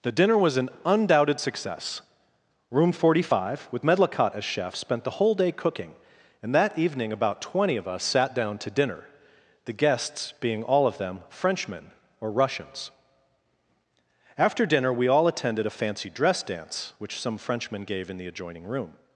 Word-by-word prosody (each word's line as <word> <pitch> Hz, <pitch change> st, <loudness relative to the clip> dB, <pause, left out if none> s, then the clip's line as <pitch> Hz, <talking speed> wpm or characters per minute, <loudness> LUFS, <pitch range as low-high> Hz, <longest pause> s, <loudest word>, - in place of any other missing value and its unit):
The 120 Hz, -, -1 dB
dinner 195 Hz, -, +5 dB
was 165 Hz, -9 st, +4 dB
an 130 Hz, 0 st, 0 dB
undoubted 160 Hz, -7 st, +4 dB
success. 150 Hz, -, -5 dB, 0.7 s
Room 165 Hz, +7 st, +4 dB
forty 165 Hz, 0 st, +3 dB
five, 140 Hz, -, -1 dB
with 120 Hz, +2 st, -6 dB
Medlicott 175 Hz, +3 st, +3 dB
as -, -, -6 dB
chef, -, -, -4 dB
spent 125 Hz, -1 st, -4 dB
the -, -, -5 dB
whole 215 Hz, +3 st, +5 dB
day 185 Hz, -4 st, +2 dB
cooking, -, -, -4 dB, 0.5 s
and 115 Hz, +4 st, -5 dB
that 205 Hz, +5 st, +4 dB
evening 140 Hz, -10 st, -1 dB
about 110 Hz, -1 st, -1 dB
twenty 195 Hz, +2 st, 0 dB
of -, -, -8 dB
us 90 Hz, 0 st, -6 dB
sat 130 Hz, -1 st, +2 dB
down 105 Hz, -4 st, -2 dB
to 105 Hz, -, -8 dB
dinner 140 Hz, +3 st, -1 dB, 0.6 s
the -, -, -7 dB
guests -, -, 0 dB
being 115 Hz, -2 st, -2 dB
all 140 Hz, +4 st, +4 dB
of -, -, -2 dB
them 95 Hz, -1 st, -7 dB
Frenchmen 185 Hz, 0 st, -3 dB, 0.3 s
or 110 Hz, -, -4 dB
Russians. 135 Hz, +2 st, -2 dB, 1.5 s
After -, -, +3 dB
dinner 130 Hz, -1 st, +3 dB
we 125 Hz, +1 st, +1 dB
all 150 Hz, +5 st, +6 dB
attended 115 Hz, -9 st, -1 dB
a -, -, -4 dB
fancy 105 Hz, -3 st, -5 dB
dress -, -, +2 dB
dance -, -, -7 dB
which -, -, -8 dB
some 115 Hz, -3 st, -4 dB
Frenchmen 115 Hz, -3 st, -5 dB
gave 95 Hz, -2 st, -6 dB
in 95 Hz, -, -9 dB
the 90 Hz, 0 st, -10 dB
adjoining 85 Hz, -2 st, -11 dB
room. 115 Hz, -, -7 dB
130 Hz, 170 wpm, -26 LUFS, 110-165 Hz, 1.5 s, all